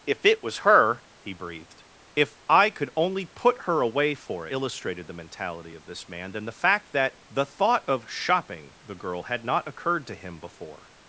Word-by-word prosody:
"If - - -3
it 440 +2 +6
was - - -6
her!" - - +6 0.2
he 100 - -10
breathed. 85 -3 -14 0.3
"If 150 -1 +1
I 205 - +8
could 145 -9 -6
only 185 +4 0
put 245 +8 +1
her 170 -3 +1
away 145 +5 +1
for - - -10
illustrated 125 -9 -6
the 95 - -13
mentality 85 0 -10
of 80 -1 -20
this - - -12
man 90 +2 -11
than 105 +1 -8
the 115 - -8
fact 205 - +2
that 135 -2 0
the 140 0 -1
thought 200 +12 +1
of 130 -5 -2
"shopping" - - -2
the - - -13
girl 90 -1 -8
had 120 -1 -5
not 125 - -1
occurred 170 0 -3
to 110 - -9
him 90 -4 -14
before. - - -17
130 Hz, 195 wpm, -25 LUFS, -, 0.3 s, I